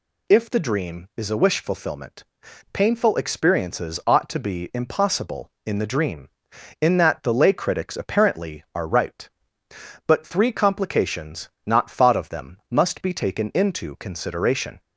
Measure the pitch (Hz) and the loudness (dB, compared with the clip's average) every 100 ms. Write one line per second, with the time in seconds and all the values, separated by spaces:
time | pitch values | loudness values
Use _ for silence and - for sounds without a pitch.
0 | _ _ _ 214 226 240 139 104 87 85 | _ _ _ 4 4 -2 0 -2 -2 -8
1 | 90 - 101 110 143 - - 95 92 71 | -10 -10 -4 2 2 0 -6 -6 -6 -8
2 | 67 - _ _ - - _ - 208 233 | -12 -18 _ _ -20 -20 _ 0 0 2
3 | 226 160 - - 165 175 90 - 82 85 | 2 0 -4 0 2 2 -2 -6 -6 -4
4 | - 139 - 147 107 90 87 123 120 - | 2 2 2 -6 -4 -4 -6 -6 -6 -2
5 | 196 - - 69 - _ - 104 107 127 | 0 0 -6 -8 -12 _ -6 -4 -2 -2
6 | 156 76 67 _ _ - - - 160 180 | -2 -4 -14 _ _ -20 -20 0 2 4
7 | 165 - 123 117 170 190 - 85 82 - | 2 2 -2 4 4 4 -2 -2 -4 -10
8 | - - 208 - 82 78 _ 87 82 120 | -2 2 2 0 -10 -12 _ -6 0 0
9 | 98 - - _ _ _ _ - - - | 0 -8 -20 _ _ _ _ -20 -20 -10
10 | - 156 - 175 240 - 202 190 190 - | 0 0 2 0 0 2 0 0 0 0
11 | 95 - 78 - - _ - 113 - - | 0 -4 -10 -14 -16 _ 2 2 0 4
12 | 127 104 85 80 67 90 _ 127 175 - | 4 4 -2 -10 -10 -20 _ 0 0 -2
13 | 185 175 101 - 107 170 202 - 78 69 | -6 -2 -2 -2 -2 0 -2 -2 -10 -10
14 | 101 87 92 85 107 135 - - _ | -10 -8 -6 -2 0 0 -6 -12 _